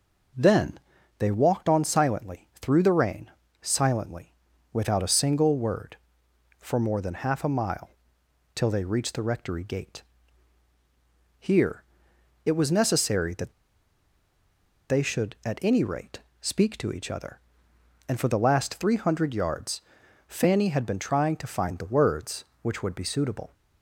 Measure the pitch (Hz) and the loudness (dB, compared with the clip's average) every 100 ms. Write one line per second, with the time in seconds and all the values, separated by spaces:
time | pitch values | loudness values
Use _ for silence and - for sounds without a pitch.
0 | _ _ _ 127 160 202 76 - _ _ | _ _ _ 4 6 6 2 -8 _ _
1 | _ _ 104 101 151 185 - 156 151 160 | _ _ 0 4 4 4 2 2 2 2
2 | 147 107 95 87 _ - - 147 185 170 | 2 0 -6 -16 _ -10 2 4 4 4
3 | 113 - 107 _ _ _ - - 135 117 | 2 -2 -16 _ _ _ -6 0 2 0
4 | - 87 - _ _ _ _ 113 110 101 | -4 -12 -18 _ _ _ _ -4 0 0
5 | 92 - 143 143 156 143 113 85 - - | 2 0 2 2 2 2 -2 -4 -8 -20
6 | _ _ _ _ _ _ - 123 113 104 | _ _ _ _ _ _ -2 0 0 0
7 | 92 90 131 135 151 135 107 - - _ | -4 -4 -4 -2 0 -2 -2 -6 -10 _
8 | _ _ _ _ _ - 120 104 92 117 | _ _ _ _ _ -2 0 0 0 -2
9 | 117 - 113 120 - 85 90 95 - - | -2 -6 -4 -4 -4 -8 -6 -10 -10 -20
10 | _ _ _ _ _ _ _ _ _ _ | _ _ _ _ _ _ _ _ _ _
11 | _ _ _ _ - 190 101 - _ _ | _ _ _ _ 2 4 4 -2 _ _
12 | _ _ _ _ - 160 143 185 226 156 | _ _ _ _ -2 0 2 2 2 0
13 | - 101 85 90 90 _ _ _ _ _ | 0 0 -2 -4 -10 _ _ _ _ _
14 | _ _ _ _ _ _ _ _ _ 131 | _ _ _ _ _ _ _ _ _ 0
15 | 139 - 107 - 113 107 196 247 113 85 | 0 -2 -4 -6 -8 -2 0 2 0 -4
16 | - - _ _ - - 214 - 107 - | -10 -18 _ _ -6 0 0 0 -6 -6
17 | - - - - _ _ _ _ _ _ | -8 -8 -10 -16 _ _ _ _ _ _
18 | - 123 123 113 123 139 - - 185 226 | -6 -2 0 4 4 4 0 -2 0 2
19 | 170 160 156 110 85 - - - _ _ | 0 0 -2 0 -2 -2 -8 -12 _ _
20 | _ _ _ - 175 196 202 143 110 98 | _ _ _ 0 2 4 2 0 -2 -6
21 | - 143 151 156 135 - 90 90 90 131 | -2 0 0 -2 -6 -4 -4 -4 -2 4
22 | 131 76 - - - _ 120 - 101 90 | 4 2 -8 -14 -16 _ -6 -4 -6 -6
23 | 90 - 135 - - _ _ _ | -6 -4 -4 -6 -12 _ _ _